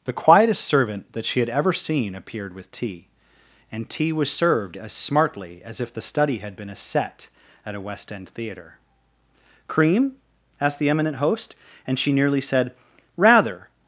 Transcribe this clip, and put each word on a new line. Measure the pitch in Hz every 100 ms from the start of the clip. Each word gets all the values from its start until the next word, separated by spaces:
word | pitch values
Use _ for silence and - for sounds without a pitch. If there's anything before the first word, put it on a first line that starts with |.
The | -
quietest | - - 180 226 208
servant | - 143 113 101 -
that | 117
she | - 131
had | 117
ever | 123 175
seen | 165 - 156 104
appeared | 92 - 110 98
with | 92 90
tea, | - 117 87 _ _ _ _ _ _ _
and | 110 113
tea | - 160
was | 156 143
served | - 170 127 98
as | 90 110
smartly | - - 147 156 101 87 87
as | 107 110
if | 120
the | -
study | - - 147 113
had | 104
been | 95 101
a |
"set" | 98 - 151 104 - - _ _ _ 110
at |
a | 101
West | 98 101 -
End | 101 90
theatre. | - 113 90 82 - _ _ _ _ _ _ _ _ -
"Cream?" | - 156 202 269 262 _ _ _ _
asked | 143 143
the | 147
eminent | 156 156 123
host; | 147 214 - - - -
and | - 127
she | 147
nearly | 139 143 139
said, | 127 131 123 - _ _ _ -
"Rather!" | 208 233 120 90 - _